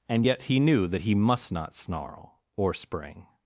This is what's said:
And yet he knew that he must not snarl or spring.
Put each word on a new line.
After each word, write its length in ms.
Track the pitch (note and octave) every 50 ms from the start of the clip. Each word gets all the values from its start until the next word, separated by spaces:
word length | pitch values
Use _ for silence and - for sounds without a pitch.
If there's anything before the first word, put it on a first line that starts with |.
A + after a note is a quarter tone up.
| _
And 180 | - A#2 A2+
yet 200 | A#2 B2+ B2+ B2+
he 160 | - - C3 C3
knew 280 | C#3+ D#3+ D#3 A#2 F#2
that 160 | F2 F#2 F2+
he 120 | E2+ A2 G#2
must 380 | G2+ G#2 A#2 B2 - - -
not 220 | F#2+ E2 D#2+ D#2+ -
snarl 680 | - - - F2 D#2 C#2+ C#2 D#2 D#2+ - - _ _ _ _ _
or 180 | - G2 F#2 E2
spring. 520 | - - _ - E2 D2 D2 D2 - - _ _ _ _